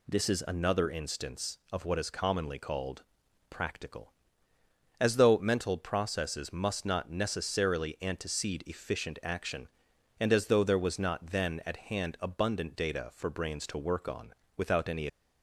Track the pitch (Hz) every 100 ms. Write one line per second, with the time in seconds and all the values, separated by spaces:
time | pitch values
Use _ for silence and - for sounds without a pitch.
0 | - 101 - 92 - 90 87 92 85 80
1 | 76 - 69 64 - - _ 92 85 82
2 | 78 - 95 92 76 69 - 71 67 65
3 | _ _ _ _ _ - 82 - - -
4 | - _ _ _ _ _ _ _ _ _
5 | 120 117 120 110 104 120 107 90 - 101
6 | 107 - 76 - 71 85 101 - 101 90
7 | 69 85 101 95 - - 98 85 80 -
8 | 92 87 - - 107 85 - - - 101
9 | - 73 85 87 - 69 62 _ _ _
10 | _ _ 110 110 - 107 101 95 90 -
11 | 95 85 82 95 90 82 - - - 104
12 | 85 - 90 90 110 98 82 71 82 71
13 | 60 - 85 78 80 73 - 76 76 90
14 | - 65 113 - _ - 92 87 82 80
15 | 76 _ _ _